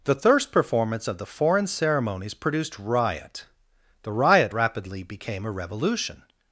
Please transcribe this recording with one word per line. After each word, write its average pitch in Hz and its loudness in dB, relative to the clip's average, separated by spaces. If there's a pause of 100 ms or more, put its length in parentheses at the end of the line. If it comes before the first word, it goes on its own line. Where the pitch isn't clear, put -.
The 139 2
thirst 269 4
performance 113 2
of 95 -4
the 101 -8
foreign 185 0
ceremonies 117 -2
produced 156 -6
riot. 107 -2 (560)
The 107 -8
riot 139 4
rapidly 98 -2
became 98 -8
a 110 -4
revolution. 104 -4 (300)